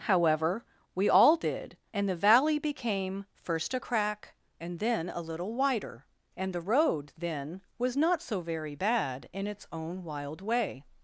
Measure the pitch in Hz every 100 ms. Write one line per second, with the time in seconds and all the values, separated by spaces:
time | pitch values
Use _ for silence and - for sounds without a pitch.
0 | - 185 165 156 160 226 _ _ _ -
1 | 202 180 247 330 160 123 - - _ 202
2 | 202 175 190 233 302 302 302 285 233 196
3 | 190 196 196 _ - 165 - 254 - 233
4 | 208 208 - _ _ _ 170 170 220 214
5 | 160 175 165 160 190 240 277 240 123 113
6 | _ _ _ - 190 180 170 247 320 156
7 | 147 - 170 151 143 185 _ _ 247 247
8 | 330 359 - 196 165 160 151 147 196 233
9 | 143 131 - 196 202 208 - 160 160 185
10 | 170 147 143 160 196 240 180 123 - -